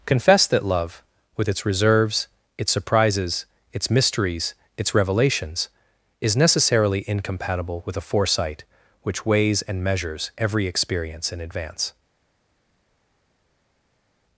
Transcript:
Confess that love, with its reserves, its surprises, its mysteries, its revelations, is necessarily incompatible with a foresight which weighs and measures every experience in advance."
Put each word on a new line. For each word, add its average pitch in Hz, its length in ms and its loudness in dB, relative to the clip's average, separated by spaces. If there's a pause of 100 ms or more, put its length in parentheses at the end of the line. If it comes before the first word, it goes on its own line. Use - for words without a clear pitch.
Confess 160 420 4
that - 180 0
love, 87 380 -2 (340)
with 107 100 0
its - 180 -4
reserves, 107 640 2 (300)
its - 140 -4
surprises, 101 760 0 (260)
its - 180 -6
mysteries, 101 640 0 (220)
its - 180 -4
revelations, 95 760 0 (520)
is 110 160 0
necessarily 110 720 2
incompatible 90 800 -4
with 92 120 -6
a 95 60 -6
foresight 90 640 -2 (380)
which - 220 -6
weighs 107 380 2
and 95 200 -4
measures 87 540 -2
every 107 300 -2
experience 82 640 -4
in 87 100 -10
advance." 82 540 -8 (2500)